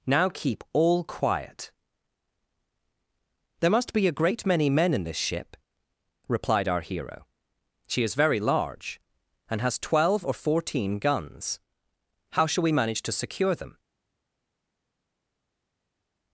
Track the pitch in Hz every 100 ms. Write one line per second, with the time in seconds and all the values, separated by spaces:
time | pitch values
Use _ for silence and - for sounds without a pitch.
0 | - 143 180 - 143 110 - 147 165 175
1 | 165 - 127 85 - - - _ _ _
2 | _ _ _ _ _ _ _ _ _ _
3 | _ _ _ _ _ _ 170 220 247 220
4 | 190 143 165 233 196 170 147 139 175 123
5 | 82 78 - 85 - - _ _ _ _
6 | _ _ - 117 - 110 95 87 82 90
7 | 69 - - _ _ _ _ _ _ -
8 | 113 123 156 113 110 151 76 58 - -
9 | _ _ _ _ _ 110 123 - - 151
10 | 165 202 131 - - 160 165 139 98 101
11 | 143 131 73 60 - - _ _ _ _
12 | _ _ _ - 160 - 165 151 113 110
13 | - - - - 190 175 62 - _ _
14 | _ _ _ _ _ _ _ _ _ _
15 | _ _ _ _ _ _ _ _ _ _
16 | _ _ _